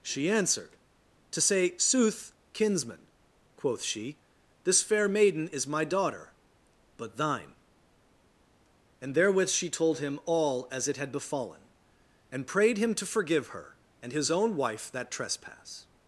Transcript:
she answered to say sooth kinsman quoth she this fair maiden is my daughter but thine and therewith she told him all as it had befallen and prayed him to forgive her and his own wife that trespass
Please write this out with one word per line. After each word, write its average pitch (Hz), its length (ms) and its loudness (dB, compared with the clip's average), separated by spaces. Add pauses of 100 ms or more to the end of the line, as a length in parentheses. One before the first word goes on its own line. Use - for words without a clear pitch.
she 143 280 -2
answered 202 480 0 (540)
to 160 100 -2
say 180 360 4
sooth - 560 2 (200)
kinsman 151 560 -2 (460)
quoth 123 280 -2
she 117 360 -8 (440)
this 185 180 4
fair 208 280 2
maiden 196 400 4
is 135 180 -6
my 151 180 0
daughter 151 480 -2 (640)
but 117 200 -10
thine 135 380 -4 (1500)
and 135 140 -8
therewith 185 340 4
she 180 200 -2
told 160 300 2
him 143 260 -4
all 151 460 0
as 131 160 -2
it 139 100 -2
had 139 140 -6
befallen 131 580 -6 (600)
and 131 160 -8
prayed 214 300 2
him 220 180 0
to - 100 -6
forgive 165 420 0
her - 300 -16 (240)
and 123 120 -10
his 151 180 0
own 202 240 2
wife 117 360 -2
that 123 200 -8
trespass - 760 -10 (220)